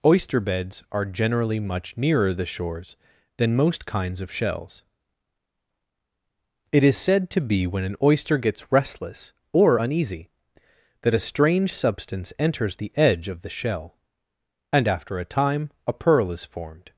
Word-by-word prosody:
Oyster 155 -4 +5
beds 95 -2 -4
are 100 -1 -2
generally 110 +3 -1
much 90 -3 -6
nearer 135 -7 +2
the 90 0 -4
shores 85 +1 -7 0.4
than 115 -1 +2
most 155 +6 +2
kinds 90 -4 -4
of 95 -2 -9
shells. - - -5 1.9
It 145 -1 +5
is 140 -1 +6
said 190 -1 +2
to 190 - +1
be 100 -8 0
when 95 +1 -3
an 95 +2 -5
oyster 150 +1 +4
gets 115 -5 -3
restless 135 0 -1 0.2
or - - +6
uneasy 115 - -2 0.7
that 120 -1 +2
a - - +3
strange 175 +5 +2
substance 95 -3 -3
enters 135 - -1
the 105 +2 -9
edge 140 - +4
of 90 -3 -8
the - - -11
shell, - - -6 0.7
and - - +4
after 95 - -2
a 90 - -5
time 140 +5 -1 0.2
a - - 0
pearl 150 - +3
is 85 0 -8
formed. 80 0 -13
110 Hz, 150 wpm, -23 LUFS, 95-145 Hz, 1.9 s, is